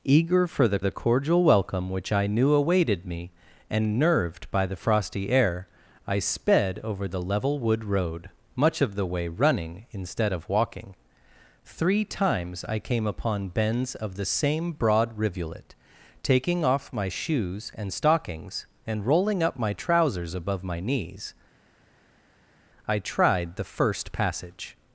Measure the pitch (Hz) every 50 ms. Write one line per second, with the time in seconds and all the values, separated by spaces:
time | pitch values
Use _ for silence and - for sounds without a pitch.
0 | _ 135 139 156 165 165 180 180 180 170 - - 135 107 98 98 - 98 - -
1 | - 120 120 135 139 147 170 175 180 160 117 101 95 - - 92 92 92 95 95
2 | 92 - 107 101 101 101 104 113 127 143 147 147 143 156 180 190 165 123 104 85
3 | 90 95 85 85 85 87 _ _ _ - - _ _ _ 107 110 110 107 107 117
4 | 151 175 170 120 90 85 95 - - - - 98 95 90 95 - - 113 107 107
5 | 98 - - 101 98 110 123 131 117 92 87 90 92 _ _ _ _ _ _ _
6 | _ - 101 104 - - - - _ - 208 151 104 95 92 104 - 113 104 95
7 | 101 92 92 90 90 92 98 104 107 139 147 143 120 113 110 110 113 101 98 98
8 | 90 82 82 85 85 - - _ _ _ _ 123 139 160 - - 143 107 98 101
9 | 98 87 90 87 87 85 82 95 127 156 139 98 82 80 85 92 113 _ - 98
10 | 92 87 - - 110 104 95 85 - - 98 107 113 110 - 95 95 101 92 _
11 | _ _ _ _ _ _ - - - - _ _ _ - - - 160 180 202 214
12 | 214 - - - 196 180 123 92 87 87 90 - - - 110 110 - - 123 117
13 | 110 107 98 - - 117 107 101 98 95 90 113 107 110 113 123 127 123 - -
14 | 110 101 92 98 98 - - - - 143 151 160 170 175 156 - 120 110 107 110
15 | 117 117 113 104 107 104 87 92 85 78 - - - _ - _ _ _ - -
16 | - - _ - - - 131 131 - 175 175 175 165 131 131 139 - - - 113
17 | 98 92 - - - - 160 131 98 87 90 104 - - - - 104 98 - -
18 | - 151 160 160 - - 82 80 87 95 - - - _ _ _ _ - 110 107
19 | 98 110 147 175 196 214 208 185 165 165 - - 117 104 98 - - - 170 170
20 | 165 143 101 90 87 82 87 90 85 98 98 92 92 92 87 85 90 113 143 123
21 | 85 85 87 - - - - _ _ _ _ _ _ _ _ _ _ _ _ _
22 | _ _ _ _ _ _ _ _ _ _ _ _ _ _ _ - _ - 107 104
23 | - - - - 185 151 101 90 87 85 90 - 98 - - - 143 110 98 -
24 | - - - - 110 92 85 - - 85 - - - - - _ _ _